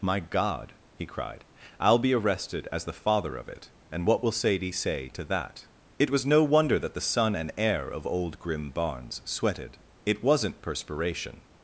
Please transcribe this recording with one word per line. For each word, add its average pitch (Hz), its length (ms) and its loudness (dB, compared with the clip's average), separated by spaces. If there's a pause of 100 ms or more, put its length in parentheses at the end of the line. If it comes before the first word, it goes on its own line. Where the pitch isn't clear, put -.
"My 95 160 2
God!" 87 540 -2 (220)
he 87 100 -6
cried, 55 400 -8 (340)
"I'll 113 200 6
be 131 160 4
arrested 95 560 0
as 82 140 -4
the 82 140 -8
father 95 360 0
of 60 120 -10
it, - 220 -14 (220)
and 87 160 -2
what 107 160 4
will 117 80 2
Sadie 92 420 0
say 71 380 -4
to - 160 -10
that?" 85 420 -6 (320)
It 147 100 4
was 127 160 2
no 147 160 6
wonder 147 380 4
that 80 140 -4
the 85 80 -6
son 110 340 2
and 80 220 -4
heir 92 320 0
of 71 180 -6
Old 87 320 -2
Grim 76 320 -4
Barnes 67 540 -4
sweated. 78 520 -4 (280)
It 104 180 0
wasn't 120 380 2
perspiration. 80 800 -4 (220)